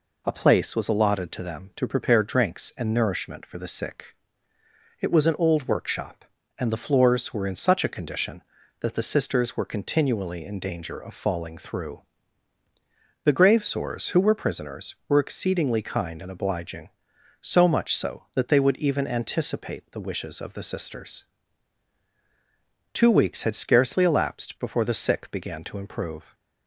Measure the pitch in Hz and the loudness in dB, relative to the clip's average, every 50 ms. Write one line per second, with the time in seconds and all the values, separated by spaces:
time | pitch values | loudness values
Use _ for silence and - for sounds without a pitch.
0 | _ _ _ _ _ - - - - 156 120 95 87 - - 117 104 - 107 104 | _ _ _ _ _ -6 -6 2 4 4 4 6 2 0 -4 -4 -2 0 2 2
1 | 107 104 104 95 92 87 - - 90 90 80 76 95 98 _ - 131 113 - 131 | 2 2 2 0 -4 -8 -8 -8 -6 -8 -8 -10 -12 -16 _ -6 -6 -2 -2 -2
2 | - - 120 110 104 - - 131 117 - - - - - _ - 120 110 110 120 | 2 4 4 4 4 2 0 0 0 0 -2 -2 -4 -4 _ -2 -2 0 2 2
3 | 117 104 90 - - - 76 80 - _ - 87 90 90 - - - 73 - - | 2 2 0 -2 -6 -8 -12 -14 -14 _ -10 -6 -2 -2 0 0 -2 -4 -6 -12
4 | - - _ _ _ _ _ _ _ _ _ _ _ _ _ _ _ _ _ _ | -20 -20 _ _ _ _ _ _ _ _ _ _ _ _ _ _ _ _ _ _
5 | - - - 160 139 165 156 - 175 160 160 151 131 123 107 - _ - - - | -2 2 2 4 4 4 2 2 2 2 2 2 2 0 -2 -2 _ -4 -4 -4
6 | 69 - - _ - _ _ _ _ _ _ - 127 113 110 107 - - 147 127 | -6 -10 -14 _ -20 _ _ _ _ _ _ -4 -2 -2 -2 -4 0 2 4 6
7 | 127 123 123 120 - - - 107 98 98 92 - - - 185 - - - - - | 6 6 4 2 -2 -4 -4 -4 -4 -4 -2 0 2 2 2 2 0 -4 -4 -6
8 | 87 - - - - - 80 90 _ _ _ _ _ _ _ _ - 117 - - | -8 -6 -4 -4 -4 -4 -6 -14 _ _ _ _ _ _ _ _ -4 -2 0 2
9 | 113 - - 151 - - - 123 123 117 - - 98 _ - 107 98 - - 165 | 2 4 4 2 2 2 0 0 0 0 -2 -4 -4 _ -4 -6 -4 0 0 2
10 | 147 135 120 101 95 85 87 87 78 90 104 95 - 95 87 85 82 - 76 - | 2 2 0 0 -2 -4 -6 -6 -6 -6 -6 -4 -4 -4 -6 -6 -8 -8 -8 -8
11 | - 107 - - - 107 92 87 85 80 80 82 - - - 95 82 76 71 - | -10 -12 -14 -4 -2 -2 0 0 -4 -6 -10 -12 -10 -6 -6 -6 -6 -6 -10 -12
12 | _ _ _ _ _ _ _ _ _ _ _ _ _ _ _ _ _ _ _ _ | _ _ _ _ _ _ _ _ _ _ _ _ _ _ _ _ _ _ _ _
13 | _ _ _ _ _ 151 135 131 180 196 220 226 - - - - 76 69 - 82 | _ _ _ _ _ 0 4 6 6 6 6 4 2 -2 -2 -2 -4 -4 -4 -4
14 | - - - 175 190 107 - - - - - - 78 73 69 69 - - - _ | -6 2 2 2 4 4 0 0 -2 -4 -2 -2 -8 -10 -10 -8 -10 -10 -10 _
15 | _ _ 143 147 143 - - - - 185 185 175 156 131 117 110 104 - - 117 | _ _ 2 2 2 0 -4 0 0 0 0 2 0 0 0 -2 -4 -2 -2 -2
16 | 92 82 82 80 87 92 95 90 104 98 92 87 85 - - 82 80 - _ _ | -2 -2 -6 -10 -10 -10 -8 -4 -2 -2 -2 -4 -6 -8 -12 -12 -14 -16 _ _
17 | _ _ _ _ _ _ _ _ - - - 175 180 175 156 101 85 - - - | _ _ _ _ _ _ _ _ -6 2 4 4 6 6 4 0 0 0 0 0
18 | - 71 62 - _ _ _ 131 123 - 147 143 135 139 131 - 151 139 131 139 | 0 -4 -6 -8 _ _ _ -4 0 4 2 4 4 2 0 2 -2 -2 -2 -2
19 | 139 - 123 120 113 - - 170 151 - - - - - 78 67 _ _ - 110 | -4 -2 -4 -4 -4 -2 -4 -2 -2 -2 -4 -4 -6 -10 -10 -10 _ _ -12 -8
20 | 92 98 87 - - 80 76 - 90 90 - 104 98 - - 78 - - - - | -6 -6 -6 -6 -6 -6 -8 -8 -8 -8 -8 -8 -6 -6 -4 -4 -4 -6 -6 -8
21 | - - - - - _ _ _ _ _ _ _ _ _ _ _ _ _ _ _ | -8 -8 -8 -8 -8 _ _ _ _ _ _ _ _ _ _ _ _ _ _ _
22 | _ _ _ _ _ _ _ _ _ _ _ _ _ _ _ _ _ _ _ - | _ _ _ _ _ _ _ _ _ _ _ _ _ _ _ _ _ _ _ 4
23 | 233 240 220 165 107 87 - - - 113 104 - - - 131 120 131 - - 185 | 4 6 6 6 4 4 0 0 -2 0 0 0 2 6 6 6 6 4 2 2
24 | 180 175 151 104 78 71 - - - - - _ 123 120 - 120 110 104 - - | 2 4 4 2 0 0 -4 -8 -10 -10 -6 _ -8 -4 -2 0 0 2 0 0
25 | - - 98 - - - - 95 - 98 85 76 87 - - 101 98 - - - | 2 0 0 0 -2 -8 -8 -6 -6 -6 -8 -8 -10 -8 -8 -10 -10 -8 -6 -6
26 | 95 82 78 76 - - _ _ _ _ _ _ _ | -4 -4 -6 -10 -12 -18 _ _ _ _ _ _ _